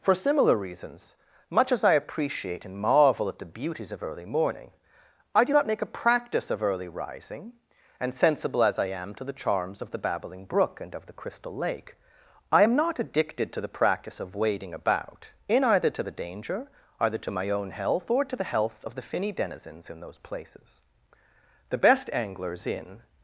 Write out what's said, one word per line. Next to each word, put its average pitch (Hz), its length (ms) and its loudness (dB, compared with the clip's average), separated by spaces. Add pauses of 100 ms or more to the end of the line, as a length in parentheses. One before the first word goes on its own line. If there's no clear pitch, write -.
For - 140 6
similar 247 400 4
reasons, 87 600 -10 (360)
much - 200 2
as 170 120 2
I 190 100 6
appreciate 139 720 -2
and 95 120 -8
marvel 120 520 4
at 90 80 -8
the 95 80 -8
beauties 113 460 -8
of 95 100 -8
early 85 240 -8
morning, 123 460 -2 (640)
I 220 80 6
do 262 100 2
not 285 160 4
make 220 140 -2
a - 120 -4
practice 233 560 0
of 107 140 0
early 95 240 0
rising, 87 640 -10 (480)
and 127 160 -4
sensible 135 480 2
as 107 160 4
I 98 80 0
am 95 280 -6
to 127 100 -10
the 139 80 -6
charms 98 480 -2
of 110 100 -8
the 113 80 -8
babbling 92 460 -6
brook 175 340 2
and 87 160 -8
of 82 120 -10
the - 60 -18
crystal - 400 -10
lake, 127 440 -6 (520)
I 175 140 8
am 226 160 8
not 330 220 0
addicted 151 540 0
to 110 100 -4
the 101 100 -8
practice 104 480 2
of 95 160 -8
wading 98 380 0
about - 580 -2 (160)
in 262 160 4
either 190 260 4
to - 120 -6
the 95 80 -4
danger 107 580 -6 (320)
either 110 180 2
to - 120 -4
my 98 200 -2
own 101 200 -2
health 113 400 -2
or 269 140 2
to 262 120 -6
the 185 80 -4
health 110 400 -2
of 113 100 -8
the 127 80 -8
finny 196 300 -4
denizens 85 580 -8
in 82 80 -10
those 82 200 -14
places. - 600 -12 (880)
The 127 80 0
best 254 360 6
anglers 92 540 -4
in 101 380 -8 (180)